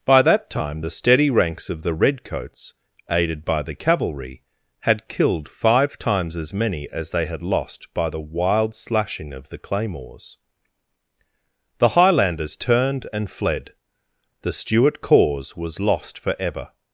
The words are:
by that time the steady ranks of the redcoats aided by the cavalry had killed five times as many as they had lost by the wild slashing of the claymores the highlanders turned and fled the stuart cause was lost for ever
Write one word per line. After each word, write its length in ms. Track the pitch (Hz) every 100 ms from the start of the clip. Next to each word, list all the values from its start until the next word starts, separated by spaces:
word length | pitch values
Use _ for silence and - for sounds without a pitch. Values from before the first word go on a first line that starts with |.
by 160 | - 131
that 260 | 139 202 -
time 320 | 95 76 78
the 100 | 78
steady 400 | - 123 131 147
ranks 400 | 117 85 82 -
of 120 | 82
the 120 | 85
redcoats 800 | 82 120 139 - 71 62 - - _ _ _ -
aided 340 | 87 85 78
by 180 | 76 78
the 140 | 71 73
cavalry 680 | - 165 101 71 65 65 _ _ _ _
had 260 | - 107 _
killed 400 | - 147 85 76
five 480 | - 113 120 143 -
times 400 | 123 98 85 82
as 160 | 78
many 340 | 98 113 80 73
as 220 | 78 78
they 140 | 87 80
had 160 | 80
lost 460 | 87 92 67 - -
by 140 | - 82
the 140 | 80
wild 520 | 76 82 90 107 110
slashing 600 | - - 110 104 - 76
of 160 | 67 67
the 80 | 78
claymores 800 | - 101 110 78 62 60 - - _ _ _ _ _ _ _ _ _ _ _ _ _ _
the 100 | 117
highlanders 680 | 170 185 160 95 80 78 -
turned 520 | - 120 135 139 -
and 180 | 107 104
fled 440 | - 95 73 67 _ _ _ _ _ _ _
the 120 | 90
stuart 480 | - - 113 139 -
cause 560 | - 139 80 71 67 -
was 240 | 82 78
lost 360 | 104 85 - -
for 160 | - -
ever 300 | 92 76 - _ _